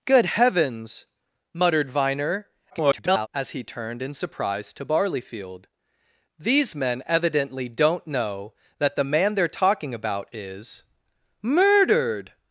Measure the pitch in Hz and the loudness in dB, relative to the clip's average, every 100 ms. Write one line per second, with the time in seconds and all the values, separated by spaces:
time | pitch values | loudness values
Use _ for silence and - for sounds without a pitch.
0 | - 262 185 - 247 180 143 113 113 - | 6 4 4 4 4 4 0 -2 -10 -12
1 | - _ _ _ _ 165 180 160 139 135 | -16 _ _ _ _ 0 2 2 0 0
2 | 135 139 147 196 - _ _ - 147 139 | 0 0 -2 -4 -8 _ _ 0 2 2
3 | 135 110 110 139 131 135 117 - 113 120 | 0 0 0 -4 -4 -6 -8 -8 -8 -6
4 | 135 143 165 - 104 101 104 - 135 156 | -6 -6 -8 -4 -2 -2 -6 -12 -2 0
5 | 196 139 - 110 92 92 _ _ _ _ | 0 -2 -6 -10 -10 -12 _ _ _ _
6 | _ _ _ _ 165 277 269 151 131 123 | _ _ _ _ 0 0 0 -2 -2 -2
7 | - 170 165 147 139 131 123 117 151 175 | -2 0 2 0 -2 -6 -8 2 2 2
8 | - 135 110 98 104 _ _ _ 143 - | -2 -2 -2 -4 -10 _ _ _ -2 0
9 | 139 151 196 202 170 - 190 208 143 117 | 0 2 2 2 -2 2 2 2 -4 -4
10 | 110 101 - 113 98 95 110 - _ _ | -2 -4 -6 -10 -8 -10 -12 -14 _ _
11 | _ _ _ _ 214 302 403 403 302 180 | _ _ _ _ 0 2 4 4 4 2
12 | 127 107 95 _ _ | 2 -4 -8 _ _